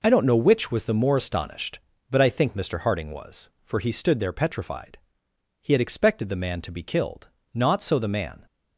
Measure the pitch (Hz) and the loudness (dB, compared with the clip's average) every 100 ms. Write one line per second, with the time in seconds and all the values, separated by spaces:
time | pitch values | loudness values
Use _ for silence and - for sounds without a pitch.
0 | 214 240 131 117 135 220 - 117 - 110 | 6 4 6 4 6 4 2 -4 0 0
1 | 127 139 - 95 71 - - - _ _ | 2 2 0 -2 -4 -10 -12 -12 _ _
2 | _ 131 131 - 135 98 92 85 117 85 | _ 2 2 2 -2 -2 -6 -2 -2 -2
3 | 78 73 - - - _ _ 110 117 - | -6 -12 -12 -12 -12 _ _ -4 -2 0
4 | - 131 95 - 165 - - 69 - - | 0 0 0 -2 -4 -4 -8 -10 -12 -20
5 | _ _ _ _ _ _ - 139 120 - | _ _ _ _ _ _ 0 0 2 2
6 | 214 - 98 92 90 87 - 87 87 104 | 2 2 -6 -4 -4 -6 -8 -12 -4 -2
7 | - 50 - _ _ 117 123 190 - 143 | -4 -8 -20 _ _ -2 0 0 0 0
8 | 107 104 76 - - _ _ | 0 -2 -4 -10 -20 _ _